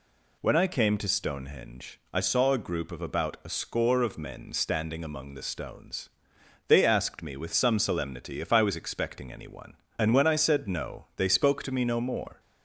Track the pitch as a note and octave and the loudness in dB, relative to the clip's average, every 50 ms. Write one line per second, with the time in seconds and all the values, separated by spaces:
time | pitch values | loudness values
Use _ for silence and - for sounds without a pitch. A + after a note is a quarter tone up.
0 | _ _ _ _ _ _ _ _ - G#2 B2+ D#3+ F#3 F3 - C3+ A2 G#2 G#2 G#2 | _ _ _ _ _ _ _ _ 2 4 4 4 4 2 2 2 4 4 4 2
1 | - F#2+ - - - E2 C#2+ C#2 C2+ C2+ D2 C2+ A1+ A1+ A#1 B1+ - - - _ | 2 0 -2 0 -2 -2 -4 -4 -6 -8 -8 -10 -10 -12 -14 -14 -14 -16 -18 _
2 | _ _ - F#2 F#2 - - B2 C3 C3+ C#3 B2 G2+ - F2 E2 D#2+ - E2 D#2 | _ _ -2 -2 0 2 2 4 4 4 4 2 0 -2 -2 -2 -2 -2 -4 -6
3 | E2+ D#2 - E2+ D#2+ D#2 - - _ - - - - - - A#2 A#2 A#2+ B2+ B2+ | -6 -2 0 0 0 0 -4 -8 _ -8 -8 -8 -8 -2 0 2 4 4 4 4
4 | B2 G#2+ - - D#2 C#2 B1 A#1 A1+ G1+ - - - - F2+ D#2+ D#2+ D#2+ D#2 E2 | 2 0 -2 -4 -6 -6 -6 -10 -10 -8 -4 -4 -2 0 0 -2 0 -2 -4 -4
5 | E2 D#2 D2 C2+ C2+ C#2+ C#2 C2+ - - - - D2 C2 G#1+ G#1+ - - - - | -6 -6 -6 -8 -8 -8 -10 -8 -8 -8 -6 -6 -8 -8 -8 -14 -12 -10 -10 -10
6 | - - _ _ _ _ _ _ - - - _ _ - D3+ F#3 F3 A#2 A2 G2+ | -10 -14 _ _ _ _ _ _ -20 -20 -20 _ _ 4 6 6 6 4 4 2
7 | - - - - E2+ D2+ C2+ C#2 D#2+ E2+ - - - B2 A2+ G#2 - - F2+ E2 | 2 -2 -8 -8 -10 -8 -6 -6 -6 -4 -2 0 2 2 2 2 2 0 0 0
8 | C#2+ C#2 C2 B1 - - C#2 C#2+ D#2+ - A#2 A2+ A2 G2+ E2+ E2 - - - - | -2 -4 -6 -10 -8 -8 -6 -6 -2 2 4 4 4 2 0 -2 -8 -8 -4 -4
9 | E2+ - - - C#2+ B1+ A1+ A1 G#1+ G#1 G1+ G1+ - - - _ _ _ _ - | -4 -4 -4 -12 -12 -10 -10 -12 -12 -14 -14 -14 -16 -18 -20 _ _ _ _ 2
10 | A2 G#2+ A#2 C3 D3 D#3+ D#3 D3+ - - D3+ C#3 A#2+ G#2 F2+ D#2+ B1+ G#1+ G#1 G#1+ | 4 6 6 6 6 4 2 2 2 2 2 2 2 -2 -2 -2 -2 -4 -8 -12
11 | - _ _ - F#2+ F#2 - - - C#3+ C3+ - - - C3 B2+ B2 A#2+ A#2+ A#2 | -16 _ _ -2 0 2 2 4 4 4 2 2 -2 -4 -2 0 0 0 0 0
12 | A#2+ B2+ B2 - A1+ - - _ _ _ _ _ | -2 -2 -2 -4 -6 -8 -12 _ _ _ _ _